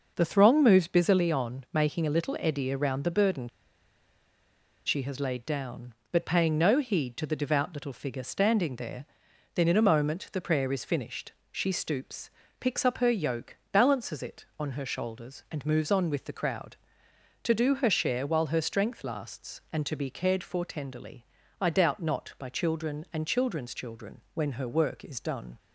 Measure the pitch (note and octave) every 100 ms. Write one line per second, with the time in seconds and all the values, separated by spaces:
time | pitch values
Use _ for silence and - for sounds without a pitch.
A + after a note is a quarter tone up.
0 | _ - E3 G3 G#3 D4+ C4+ F#3+ D#3+ F3
1 | F3 F#3+ E3+ D3 A#2+ B2+ - D#3+ D3+ -
2 | D#3 D#3 G#3 C#4 D#3+ C#3+ B2+ C3+ C#3 C3+
3 | D#3 F3 G3 D#3+ A#2+ _ _ _ _ _
4 | _ _ _ _ _ _ _ _ - D3
5 | C3 C3 C#3 B2+ A#2+ D3 C3 A#2+ A#2+ -
6 | _ F3 - F3 E3 D#3 E3+ C#4 C4 F#3
7 | B2+ - D3 D3 C#3 D3 - D3 D3 B2
8 | C#3 B2 B2 - G3+ A3+ E3 B2 A#2 A2+
9 | C#3+ _ _ _ _ - E3 F#3 A3 D#3
10 | D3 E3 - F#3+ - D3+ C3+ C3+ - D#3+
11 | A2+ - - _ _ - F#3+ F3+ - C3+
12 | - - - _ _ _ C4 - B3+ B3
13 | A#3+ A3+ D3 A#2+ - - _ F#3+ C4+ C4+
14 | - C3+ A#2+ - - - D3 C3 B2+ -
15 | A#2+ A2+ A#2 - _ D3 D3 D#3 D3+ G3
16 | F3 C#3+ - - C#3+ A2+ - - _ _
17 | _ _ _ _ - A3 B3 C4 A#3 -
18 | D3 B2 C#3+ D#3+ D#3 D#3+ - G3 G#3+ -
19 | C3 A2+ G2 - - - _ D#3 C#3+ C#3
20 | C#3 - F#3 F#3+ - F3+ F3 D#3 C#3 B2
21 | G#2+ A2 _ _ _ _ F3 D#3+ E3 -
22 | D#3+ C#3 - - C3 - E3+ D#3+ D#3 D3
23 | - D#3 D#3 - C4 F3 A#2+ - B2 A2+
24 | G#2 - _ - D3 A#2+ B2 D3 D3 -
25 | - C3 - C3 A#2+ A#2+ _